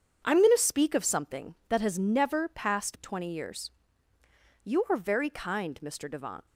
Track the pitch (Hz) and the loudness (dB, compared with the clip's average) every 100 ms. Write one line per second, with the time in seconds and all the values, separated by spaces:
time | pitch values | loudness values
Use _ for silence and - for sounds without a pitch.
0 | _ _ - 330 440 466 - 277 302 262 | _ _ 2 6 8 6 4 2 2 2
1 | - 165 147 135 - - _ 226 214 180 | 0 -2 -4 -10 -12 -18 _ 0 0 0
2 | 196 240 277 302 330 - 208 202 - - | 0 2 2 0 -4 -4 -2 -2 -4 -10
3 | - 190 175 165 113 - - _ _ _ | -10 -8 -6 -6 -8 -10 -14 _ _ _
4 | _ _ _ _ _ _ 190 294 466 311 | _ _ _ _ _ _ -2 -2 0 -2
5 | 185 208 294 - 180 202 175 131 147 - | 0 0 0 -6 -6 -4 -4 -8 -10 -10
6 | 147 147 123 87 _ | -10 -8 -10 -12 _